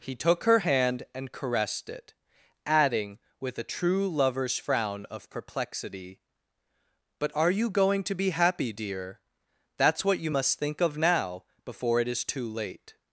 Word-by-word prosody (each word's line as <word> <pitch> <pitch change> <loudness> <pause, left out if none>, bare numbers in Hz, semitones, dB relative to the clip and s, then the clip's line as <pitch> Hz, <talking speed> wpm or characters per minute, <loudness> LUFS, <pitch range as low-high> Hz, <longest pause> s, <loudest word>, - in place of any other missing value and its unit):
He 130 - -7
took 170 +7 +2
her 230 0 +7
hand 130 - +2
and 130 0 -8
caressed 120 -6 -2
it, - - -12 0.5
adding 130 -9 +2 0.2
with 130 -2 -6
a - - -3
true 190 +7 0
lover's 130 -5 +1
frown 100 -2 -1
of - - -12
perplexity, 95 0 -7 1.0
"But 150 - -1
are 160 +3 +4
you 225 +5 0
going 195 -1 +3
to 195 - -1
be 190 +1 0
happy, 175 -8 +2
dear? 100 -3 -7 0.6
That's 160 0 +4
what 195 -1 +2
you 160 - -3
must 135 -3 +2
think 150 +2 -4
of 165 -4 +2
now 150 - +1 0.2
before 120 -1 0
it 120 - 0
is 120 0 -1
too 125 -4 -3
late." 110 -1 -8
135 Hz, 160 wpm, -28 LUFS, 115-175 Hz, 1.0 s, her